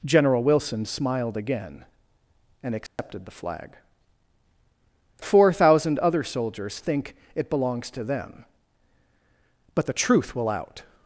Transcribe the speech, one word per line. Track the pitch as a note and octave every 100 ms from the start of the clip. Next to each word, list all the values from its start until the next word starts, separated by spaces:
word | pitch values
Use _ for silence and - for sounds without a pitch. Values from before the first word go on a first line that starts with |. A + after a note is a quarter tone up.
General | C#3 D#3 C#3+ B2
Wilson | B2+ D3 - A2
smiled | G#2+ - C3+ B2+ A#2 A2
again | G#2+ A#2+ F#2 C#2+ - _ _ _ _ _ _ _
and | C3
accepted | A2 - - - G2+
the | F#2+
flag. | - F2 E2+ - - _ _ _ _ _ _ _ _ _ _ _ _ _ _
Four | - G3+ G3
thousand | F3 E3 D#3 D#3+ D3
other | F3 E3
soldiers | C3 C3+ A2+ G#2 G2+ -
think | - C#3+ C3+ - _ -
it | C3+
belongs | D3 B2+ A#2+ -
to | C3
them. | A2 C3+ G2 - - _ _ _ _ _ _ _ _ _ _ _ _
But | - D3+
the |
truth | - - A3+ - B2+
will | A2+
out. | G2+ - - - _